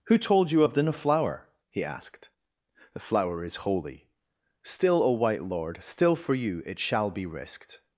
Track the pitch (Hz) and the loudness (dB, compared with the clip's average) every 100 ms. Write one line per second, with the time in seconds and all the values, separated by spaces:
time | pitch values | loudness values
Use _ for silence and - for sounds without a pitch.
0 | - 226 - 196 175 160 151 143 156 151 | 4 2 6 4 4 4 4 4 0 0
1 | 147 156 117 67 _ _ _ 98 76 64 | 2 2 0 -4 _ _ _ -6 -6 -8
2 | - - - _ _ _ _ _ - - | -14 -18 -20 _ _ _ _ _ -16 -16
3 | - 110 90 85 85 - 101 92 73 67 | -2 0 0 -4 -6 -6 -2 -2 -4 -14
4 | _ _ _ _ _ _ - - 185 170 | _ _ _ _ _ _ -4 0 2 4
5 | 123 117 113 104 92 90 80 82 - - | 2 2 0 0 -4 -4 -6 -6 -8 2
6 | 175 165 - 131 113 87 80 95 - 113 | 2 2 0 -2 -2 -4 -8 -4 0 0
7 | 104 95 90 78 65 - - - _ | 0 -2 -8 -8 -10 -12 -14 -20 _